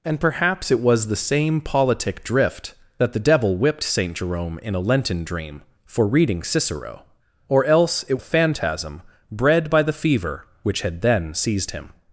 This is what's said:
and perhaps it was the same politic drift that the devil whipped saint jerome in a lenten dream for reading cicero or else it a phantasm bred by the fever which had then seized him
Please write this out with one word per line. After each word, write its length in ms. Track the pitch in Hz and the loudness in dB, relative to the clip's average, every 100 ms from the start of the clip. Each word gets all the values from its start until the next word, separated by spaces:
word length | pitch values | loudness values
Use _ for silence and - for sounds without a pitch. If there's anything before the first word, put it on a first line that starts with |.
and 160 | 165 151 | -4 -2
perhaps 520 | 165 - 175 185 - | -2 0 -2 -2 0
it 80 | 120 | 2
was 280 | 120 117 110 | 4 2 0
the 80 | |
same 460 | 104 - 143 156 156 | -4 0 0 2 0
politic 600 | - 139 131 113 - - | 0 0 2 0 -4 -6
drift 500 | - 127 101 - - _ _ _ | -2 0 0 -2 -18 _ _ _
that 160 | 123 | -2
the 60 | 107 | 2
devil 360 | 123 156 107 | 4 4 4
whipped 280 | 92 143 151 | 2 0 0
saint 340 | - - 90 85 | -4 -2 -4 -4
jerome 420 | 90 87 85 82 | -4 -4 -4 -6
in 160 | 113 | -4
a 40 | 95 | -2
lenten 440 | 95 135 - 87 | 0 0 0 -4
dream 380 | 80 85 78 73 - _ | -4 -8 -8 -14 -20 _
for 220 | _ - 104 | _ 0 2
reading 360 | 139 156 85 | 4 2 0
cicero 600 | - 160 - 76 57 53 _ _ _ _ _ | -2 -4 -4 -6 -10 -16 _ _ _ _ _
or 180 | 135 | 2
else 380 | 135 160 170 - - | 4 4 4 -2 -4
it 120 | 131 | -4
a 40 | |
phantasm 800 | - 165 160 147 80 78 78 76 - _ _ | 0 2 2 0 -4 -6 -10 -12 -18 _ _
bred 380 | 107 135 165 156 | 0 2 2 2
by 140 | 156 | 2
the 100 | 151 | 2
fever 520 | 147 160 127 85 69 - _ | 0 0 0 -2 -8 -16 _
which 200 | 104 95 | -4 -2
had 200 | 98 82 | -4 0
then 320 | 113 110 80 | 0 2 -2
seized 380 | 76 - 98 - | -4 -2 -2 -4
him 220 | 78 76 - _ | -10 -14 -20 _